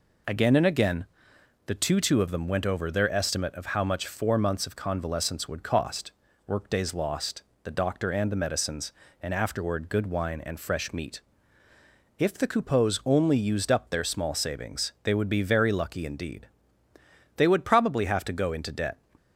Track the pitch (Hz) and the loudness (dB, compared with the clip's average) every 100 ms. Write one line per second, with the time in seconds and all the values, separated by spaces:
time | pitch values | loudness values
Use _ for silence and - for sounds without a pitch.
0 | _ _ - 104 113 139 180 139 101 87 | _ _ -6 2 6 6 4 4 2 0
1 | 90 _ _ _ _ _ - 101 - 190 | -6 _ _ _ _ _ -8 -4 0 2
2 | - 131 90 87 85 98 98 92 82 90 | 4 2 2 -2 0 0 0 -2 -2 0
3 | 101 101 98 95 90 - 92 104 98 - | 0 0 -2 -2 -4 -6 -6 -2 0 -2
4 | - - 110 113 101 98 - - 98 95 | -4 -4 0 2 2 0 -6 -8 -6 -4
5 | 85 85 - 80 - 82 - 120 - - | -4 -4 -4 -4 -8 -10 0 0 0 -8
6 | - _ _ _ - 98 - 98 90 87 | -12 _ _ _ -6 -6 -2 -2 -2 -4
7 | 76 76 - - _ _ - 78 90 - | -4 -4 -8 -10 _ _ -6 -2 -2 0
8 | 98 95 104 101 82 76 - 76 - _ | -2 0 0 0 -2 -2 -4 -6 -10 _
9 | - _ 87 90 - - 85 85 82 104 | -20 _ -4 -2 -2 -2 -4 -4 0 -2
10 | 104 87 82 80 - 82 - 85 - 85 | 0 -2 -2 -6 -8 -10 -4 -4 -2 -6
11 | 76 - _ _ _ _ _ _ _ _ | -8 -12 _ _ _ _ _ _ _ _
12 | _ _ 180 - - 226 - 135 110 101 | _ _ -2 0 -2 -2 2 4 4 2
13 | 127 143 160 135 104 104 98 123 - 85 | 2 4 6 4 2 0 2 0 0 -4
14 | 85 - 82 73 80 71 58 50 - _ | -2 -2 -4 -2 -4 -6 -8 -6 -8 _
15 | - 104 101 104 95 110 113 98 82 92 | 0 0 2 0 4 4 4 2 -2 -4
16 | 78 73 85 53 - _ _ _ _ _ | -6 -6 -10 -10 -18 _ _ _ _ _
17 | _ _ _ - 156 190 - 226 226 123 | _ _ _ 2 4 4 6 4 6 0
18 | 92 98 - 90 92 80 78 73 76 - | 2 0 0 -2 0 -2 -6 -4 -6 -6
19 | _ _ _ | _ _ _